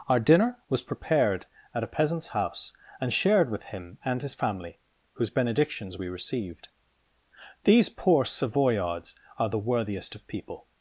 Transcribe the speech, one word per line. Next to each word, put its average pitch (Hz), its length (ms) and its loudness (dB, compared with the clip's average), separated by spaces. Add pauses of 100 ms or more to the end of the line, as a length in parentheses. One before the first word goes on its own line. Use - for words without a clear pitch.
Our 127 120 2
dinner 175 380 4 (120)
was 131 120 0
prepared 113 640 -2 (300)
at 117 80 -2
a 107 40 -4
peasant's 156 420 -2
house, - 440 -4 (280)
and 127 120 -2
shared 185 360 2
with 110 160 -4
him 90 380 -12
and 127 180 -2
his 139 120 -4
family, 92 460 -4 (340)
whose 113 160 -2
benedictions 113 720 -2
we 92 100 -4
received. 92 640 -2 (920)
These 220 260 6
poor 156 340 2
Savoyards 110 920 0 (220)
are 113 120 0
the 107 100 0
worthiest 104 560 -2
of - 120 -16
people! - 400 -8 (140)